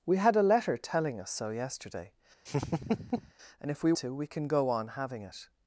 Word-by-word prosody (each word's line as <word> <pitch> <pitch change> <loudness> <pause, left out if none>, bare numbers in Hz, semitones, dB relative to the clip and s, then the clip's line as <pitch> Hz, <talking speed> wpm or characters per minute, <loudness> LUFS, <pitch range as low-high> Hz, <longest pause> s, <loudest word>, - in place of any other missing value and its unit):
We 180 +2 +4
had 220 +3 +6
a 210 - +7
letter 215 - +5
telling 150 -2 -1
us 90 - -8
so 110 -2 -3
yesterday. 125 +4 -7 1.5
And 145 - -6
if 145 +2 -5
we 165 - +7
to 125 -4 -4
we 145 +2 -4
can 150 0 -5
go 140 -3 +3
on 110 -2 0
having 130 -2 -6
it." 95 -2 -13
140 Hz, 190 wpm, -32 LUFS, 120-165 Hz, 1.5 s, a